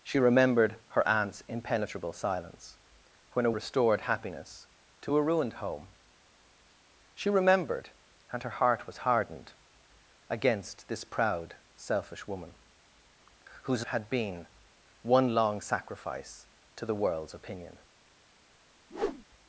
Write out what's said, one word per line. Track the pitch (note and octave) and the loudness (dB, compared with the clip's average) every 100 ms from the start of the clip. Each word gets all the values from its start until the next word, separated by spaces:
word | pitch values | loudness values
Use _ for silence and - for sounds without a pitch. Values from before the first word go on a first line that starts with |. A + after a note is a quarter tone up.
She | - C#3 | 2 4
remembered | B2 B2 C3 A#2+ A2 G#2 - | 8 8 6 6 4 2 -2
her | A#2+ - | 0 2
aunt's | G#2+ G2+ - - | 2 0 -6 -8
impenetrable | A#2 - A#2 G#2 G2 E2+ | -8 -2 -2 -2 -6 -8
silence | - G#2 F#2 E2+ - - - _ - _ _ _ | -4 -4 -4 -6 -18 -20 -20 _ -20 _ _ _
when | - | 0
a | A#2+ | 0
restored | A2+ - C3+ A#2 G#2 | 0 -2 2 4 2
happiness | - A2 G2+ D#2 - - - _ _ _ | 0 -4 -4 -10 -14 -18 -20 _ _ _
to | - D3 | 0 0
a | |
ruined | D3 E3 B2 | 2 0 -2
home; | - G2 D2+ D2+ - _ _ _ _ _ _ _ _ _ _ _ | -4 -8 -8 -12 -20 _ _ _ _ _ _ _ _ _ _ _
she | - G3+ | -4 0
remembered, | G3+ F#3 F#3+ C3 D2 - - _ _ - | 4 6 4 2 -6 -6 -20 _ _ -10
and | B2 | -8
her | B2 | -8
heart | - B2 A#2 - | 2 2 2 -4
was | - B2+ | -6 2
hardened | A#2 G2 D2 - - _ _ _ - _ _ _ | 2 0 -8 -16 -20 _ _ _ -20 _ _ _
against | A#2 B2+ G#2 F#2 - - | 0 0 0 -6 -16 -10
this | A2+ | -10
proud, | - - A2 F2 E2+ - _ - | -6 -2 0 0 -6 -16 _ -20
selfish | - G2+ - E2+ - | -4 -4 -4 -14 -10
woman, | F#2+ E2+ - _ _ _ _ _ _ _ _ - - | -10 -10 -18 _ _ _ _ _ _ _ _ -20 -12
whose | - A#2+ | -4 -4
had | A2+ B2 G#2+ | -2 -6 -2
been | C3 G#2+ F2 F2 - _ _ _ _ | -4 -4 -6 -14 -20 _ _ _ _
one | A#2 B2+ B2+ | 4 4 6
long | A2+ A2 G#2 | 4 2 0
sacrifice | - G2 - G2+ E2+ C2 - - - _ _ - | -4 -6 -4 -10 -8 -10 -12 -20 -20 _ _ -10
to | |
the | A2+ | -4
world's | G#2 G2+ D#2+ D#2 | 0 0 0 -8
opinion. | E2+ - F#2 E2+ E2+ - _ _ _ _ _ _ _ _ _ _ F4+ G#4+ - - - | -12 -12 -12 -12 -18 -20 _ _ _ _ _ _ _ _ _ _ -6 -6 -6 -20 -20